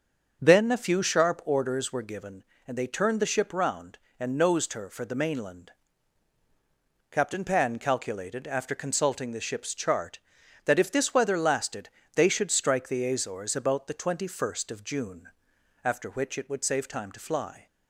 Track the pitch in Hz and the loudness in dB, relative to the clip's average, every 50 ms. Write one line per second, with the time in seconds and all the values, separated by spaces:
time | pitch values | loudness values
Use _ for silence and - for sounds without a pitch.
0 | _ _ _ _ _ _ _ _ 135 147 175 202 220 233 247 233 - - 175 190 | _ _ _ _ _ _ _ _ 8 8 8 10 8 4 0 0 2 0 0 2
1 | 185 - - 170 160 175 170 - - 156 143 139 127 123 127 135 127 - - 127 | 2 2 4 4 4 4 2 -2 -2 0 0 0 0 0 -2 -2 -4 -4 -6 -8
2 | 113 107 104 98 98 101 98 95 _ _ _ _ _ - 123 120 127 127 - - | -8 -6 -10 -10 -10 -14 -16 -16 _ _ _ _ _ -8 -6 -4 -4 -4 -2 0
3 | 190 220 226 214 208 - - 214 202 - - 180 180 147 98 85 87 90 - _ | 0 2 2 0 0 2 2 0 0 0 0 0 0 0 -2 -4 -12 -18 -20 _
4 | _ _ _ _ 127 123 131 143 165 180 175 160 127 - - 117 101 92 - - | _ _ _ _ -4 -2 2 4 4 4 4 2 0 -2 -6 -10 -10 -10 -8 -10
5 | 123 101 127 131 151 160 156 127 107 92 90 90 87 - - _ _ _ _ _ | -8 -6 -2 -2 -2 -2 -2 -4 -6 -8 -12 -16 -20 -20 -20 _ _ _ _ _
6 | _ _ _ _ _ _ _ _ _ _ _ _ _ _ _ _ _ _ _ _ | _ _ _ _ _ _ _ _ _ _ _ _ _ _ _ _ _ _ _ _
7 | _ _ - 151 143 - - 190 185 - 190 180 143 120 117 113 - 143 131 120 | _ _ 0 0 0 0 -2 -6 -2 2 2 2 2 2 0 -2 0 0 0 0
8 | - - 110 98 92 92 - 127 131 151 135 131 - - 131 - - 139 - - | 0 -6 -6 -6 -8 -8 -10 -10 -8 -4 -6 -6 -4 -4 -8 -6 -4 -4 0 2
9 | 151 143 135 - 135 120 113 113 - - 143 - - - - - - 165 147 104 | 2 0 0 -2 -8 -8 -6 -8 -6 -6 -6 -6 -6 -8 -10 -4 0 0 0 0
10 | 85 87 - - _ _ _ _ - - - - _ - 147 175 185 - - 285 | 0 -8 -14 -20 _ _ _ _ -20 -20 -20 -6 _ 2 4 4 4 2 2 0
11 | 269 - - 262 233 190 190 170 160 160 143 117 - - - 101 - - _ _ | 0 2 2 2 4 4 2 2 4 2 2 2 0 -6 -8 -10 -12 -14 _ _
12 | _ _ _ 147 160 185 - - 208 175 - - - 147 131 127 127 - 135 127 | _ _ _ 6 6 6 6 2 0 0 0 0 2 2 2 2 0 -2 -2 -2
13 | 123 127 131 120 - 107 95 92 104 107 - 139 120 135 135 143 - - 151 - | 0 0 0 -2 -2 -6 -8 -8 -6 -4 -4 0 2 0 0 0 -2 -8 -10 -4
14 | - 180 175 170 196 180 - - 139 107 92 - - - 117 101 104 - 143 143 | -2 -4 -2 -2 -6 -8 -4 -2 -4 -2 -2 -6 -8 -8 -8 -12 -8 -6 -4 -4
15 | 123 98 90 82 87 - _ _ _ _ _ _ _ _ _ _ _ 123 120 - | -4 -6 -8 -14 -18 -20 _ _ _ _ _ _ _ _ _ _ _ -2 -2 -2
16 | - 101 - 131 139 - - 143 - - 139 135 - - 139 135 135 - - 127 | -6 -8 -4 -4 -4 -4 -4 -8 -6 -6 -6 -4 -2 0 0 -2 -2 -4 -8 -8
17 | 104 98 - - - - 160 143 113 85 - - - _ _ _ _ | -8 -8 -12 -16 -6 -4 -4 -4 -4 -6 -12 -18 -20 _ _ _ _